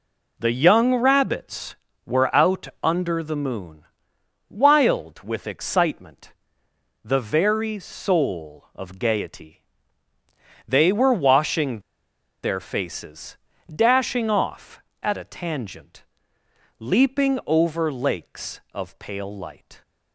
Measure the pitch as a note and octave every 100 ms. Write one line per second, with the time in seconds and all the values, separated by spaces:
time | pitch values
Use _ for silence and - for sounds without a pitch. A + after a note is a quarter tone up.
0 | _ _ _ _ A#2 B2 D#3 A3 B3 B3
1 | B3+ C#4 G#3+ G2+ - - - - _ _
2 | - B2+ C3 C#3 E3+ F#3 - _ D3+ E3+
3 | F3 E3 D#3 D3+ C#3 A2+ F2 D#2 _ _
4 | _ _ _ _ _ G3+ C4 D4+ A#3+ A2+
5 | D#2+ - G2+ A2+ - F#2+ - F#3 F3 -
6 | F2 - - _ _ _ _ _ _ _
7 | G#2+ C3+ G#2+ D3+ G3+ A3 A3 G#3+ - -
8 | - F3 B2+ F2 D#2 D2 _ - F2+ F#2
9 | A#2 G#2+ F2+ - D#2 _ _ _ _ _
10 | _ _ _ _ _ - - C3+ E3 G#3
11 | C4+ G#3+ C#3 C3+ D#3 - C#3+ A2 _ _
12 | _ _ _ _ A2+ F#2+ - A2+ F2+ -
13 | D#2+ D#2 - - _ _ - D3+ A3+ C4
14 | - B3 A3 G#3 F#2+ D2 - - _ _
15 | G#2+ F#2+ F2+ - E3+ D3+ G#2+ E2 D2 -
16 | _ _ _ _ _ _ _ _ A2+ G#3+
17 | C4 - C#4 C4+ - D#3+ E3+ D3+ D#3+ C3
18 | C3+ F#2 - - - - _ G2 F#2 _
19 | - G2 G2+ G2+ E2 D2 _ - _ _
20 | _